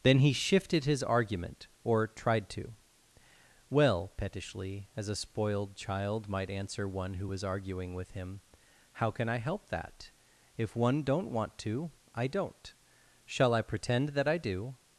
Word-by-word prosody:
Then 130 +1 +10
he 140 +1 +8
shifted 170 +3 +4
his 145 -2 +3
argument, 110 -7 0 0.2
or 110 -1 +4
tried 110 -2 +1
to. 125 - -8 1.0
"Well," 130 -10 +5
pettishly, 95 0 -7
as 110 -2 -5
a 105 - -2
spoiled 100 0 -2
child 100 +2 -3
might 95 -1 -2
answer 100 +1 -4
one 95 0 -5
who 100 +2 -5
was 95 0 -5
arguing 95 -1 -4
with 90 0 -8
him," 95 +1 -9 0.5
how 115 -1 +1
can 115 +2 -2
I 115 +1 +1
help 115 - -4
that? - - -7 0.4
If 110 -4 -3
one 125 +6 +3
don't 135 0 +1
want 110 -2 -2
to, 130 +9 -3 0.2
I 120 +2 0
don't. 190 +6 -4 0.5
Shall 125 -3 +5
I 115 - +5
pretend 125 +6 0
that 140 0 +1
I 155 +3 +5
do 115 - -4
110 Hz, 160 wpm, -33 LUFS, 95-130 Hz, 1.0 s, Then